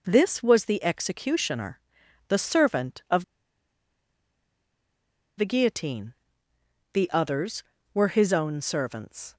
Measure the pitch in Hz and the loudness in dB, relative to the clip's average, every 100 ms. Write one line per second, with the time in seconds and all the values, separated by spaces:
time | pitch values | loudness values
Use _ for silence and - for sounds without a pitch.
0 | - 214 349 - 233 233 - 208 170 - | 4 4 4 0 4 4 4 -2 -2 -4
1 | - - 262 320 - 127 98 - _ _ | -6 -6 -4 -4 -4 -6 -8 -12 _ _
2 | _ _ _ 196 - 330 302 135 127 - | _ _ _ -4 0 2 2 2 -6 -10
3 | _ 175 180 _ _ _ _ _ _ _ | _ -2 -2 _ _ _ _ _ _ _
4 | _ _ _ _ _ _ _ _ _ _ | _ _ _ _ _ _ _ _ _ _
5 | _ _ _ - 190 254 240 - 156 117 | _ _ _ -4 0 2 2 0 -6 -6
6 | 104 _ _ _ _ _ _ _ _ 196 | -10 _ _ _ _ _ _ _ _ -2
7 | 180 165 156 139 196 - _ _ _ 202 | 0 0 0 -2 -4 -8 _ _ _ 0
8 | 208 220 202 180 156 147 - 160 127 113 | 2 4 4 2 0 -4 -4 -4 -4 -6
9 | 104 - - | -12 -18 -20